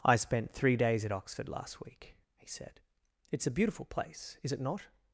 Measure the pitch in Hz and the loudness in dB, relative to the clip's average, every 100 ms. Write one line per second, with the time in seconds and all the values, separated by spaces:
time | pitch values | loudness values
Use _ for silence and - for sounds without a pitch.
0 | - 117 - 117 110 - 139 120 120 113 | 6 6 4 -2 -2 2 4 4 4 2
1 | 104 98 - - - - - - - - | 0 -4 -4 -10 -8 -8 -10 -14 -16 -16
2 | - - _ _ - - - - _ _ | -20 -20 _ _ -16 -14 -14 -18 _ _
3 | _ _ _ 147 147 123 220 - - - | _ _ _ -2 0 2 2 2 -6 -6
4 | - - - - 127 135 131 202 - _ | -6 -10 -16 -8 -6 -2 -2 -4 -8 _
5 | _ | _